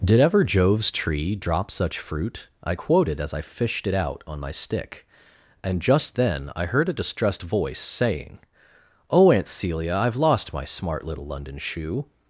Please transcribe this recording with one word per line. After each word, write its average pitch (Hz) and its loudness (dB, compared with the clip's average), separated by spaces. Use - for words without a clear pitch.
'Did 107 6
ever 151 4
Jove's 98 2
tree 80 -2
drop 90 -2
such - -2
fruit?' - -6
I 87 -2
quoted 139 0
as 73 -4
I 73 -4
fished - -4
it 95 0
out 82 -2
on 76 -8
my 69 -8
stick; - -6
and 92 0
just 135 2
then 76 0
I 87 -4
heard 151 0
a 147 -6
distressed - -2
voice 85 -2
saying, - -2
'Oh, 185 8
Aunt 101 4
Celia, 82 0
I've 117 0
lost 147 2
my 71 -6
smart 80 -4
little 73 -6
London 69 -8
shoe. 82 -4